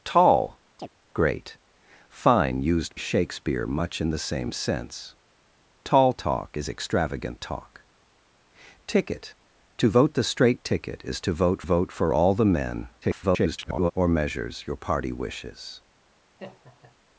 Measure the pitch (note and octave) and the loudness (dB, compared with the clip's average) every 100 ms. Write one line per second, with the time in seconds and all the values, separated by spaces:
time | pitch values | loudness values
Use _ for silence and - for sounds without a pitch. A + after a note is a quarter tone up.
0 | - F3 F3 D2+ G#1+ - _ _ - _ | 2 4 6 4 0 -8 _ _ -18 _
1 | _ - D#2 - - - _ _ _ - | _ 0 2 0 -10 -20 _ _ _ -20
2 | _ - C3+ A#2 C#2 C2 C#2+ E2+ - - | _ 0 4 4 4 0 2 0 -2 -10
3 | - G2+ F2 - - B1+ A1+ D2 E2+ - | -2 0 0 -4 -4 -2 -2 -2 -4 -2
4 | E2 D2+ - C#2 A#1+ - - C#2+ A#1+ - | -2 -2 -4 -4 -4 -6 -4 -4 -6 -14
5 | - _ _ _ _ _ _ _ - C#3 | -18 _ _ _ _ _ _ _ 2 4
6 | C3 - - A#1+ G1+ D2 D2 - - G2+ | 4 2 -4 -4 -4 -8 -6 -8 -2 0
7 | D#2 C2 A#1+ B1 - - - - _ _ | 0 -4 -8 -10 -10 -10 -10 -20 _ _
8 | _ _ _ _ _ _ - - - G3 | _ _ _ _ _ _ -20 -20 -2 -2
9 | - C2+ - - _ _ _ - A#2 A#2 | -2 -10 -10 -20 _ _ _ 0 4 6
10 | D3 - A2+ - B2 B2+ - F#2 - - | 4 2 -2 2 2 2 -2 -4 -4 -10
11 | - - - D#2+ F2+ F#2 D#2 F2 F#2 - | -8 -4 -4 2 2 2 0 0 0 0
12 | F2 C2+ F2+ G2 A2 D#2+ B1 A#1 A#1 _ | 0 4 4 4 4 4 0 -6 -10 _
13 | - - F#2+ F#2 F#2 - - - F2 F2+ | -4 -2 0 2 0 -2 -8 -2 -2 2
14 | F2 E2 D2 C#2 A#1 B1 - C#2+ - D2 | 2 2 0 -4 -8 -10 -10 -8 -4 -2
15 | B1+ B1 A#1 - A#1+ - - - _ _ | -2 -6 -8 -8 -14 -16 -18 -18 _ _
16 | _ _ _ _ D#3+ - C3 _ B2+ _ | _ _ _ _ -20 -20 -20 _ -20 _
17 | _ | _